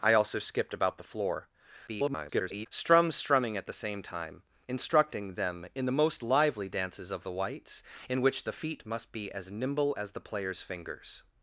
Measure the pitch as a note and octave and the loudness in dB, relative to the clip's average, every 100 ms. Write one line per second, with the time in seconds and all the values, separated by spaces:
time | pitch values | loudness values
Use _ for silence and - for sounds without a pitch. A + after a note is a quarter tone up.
0 | G#2+ A2 G#2+ G#2+ - - A2 F#2 F#2 - | 8 6 6 -2 -2 -2 -2 0 0 0
1 | E2+ A2 G2 E2 - _ - - - G#2+ | -10 -2 -2 -2 -6 _ -20 -20 -10 -2
2 | C#3+ C#3 D2 A2+ F#2 G2+ A2 - - E3 | -2 -2 0 0 0 -6 -6 -6 6 6
3 | E3+ - - C#3 A#2+ G#2 G2+ - G#2+ G2+ | 6 0 4 4 4 -2 -6 -6 -4 -4
4 | F#2 F2 D#2+ E2 _ _ - B2+ - D#3 | -6 -8 -8 -12 _ _ -8 -6 4 4
5 | D3+ G#2+ G2+ F#2+ F#2 F2 F2+ C3 B2+ C3+ | 4 -2 -6 -2 -2 -2 -8 -4 0 4
6 | D#3 - A#2 C3+ D3+ G#2+ G2 F#2+ F#2 - | 2 0 2 4 4 0 -4 -2 -4 -6
7 | F#2 F#2 F#2 F2+ G2 D3 - - - - | -6 -6 -4 -2 -4 -4 -10 -14 -14 -18
8 | - B2+ B2+ - - - D#3+ D#3 G#2+ A2+ | -2 4 4 2 -6 -4 -6 -6 -6 -6
9 | - A2+ G2+ G2 F2+ G2+ C3 C#3+ C#3+ G#2 | -6 -8 -6 -8 -8 -4 -2 0 0 0
10 | G#2 - - G#2 F#2+ F#2 - F2+ E2 C#2+ | -4 -8 -6 -4 -2 -4 -8 -8 -8 -10
11 | - - _ _ | -12 -18 _ _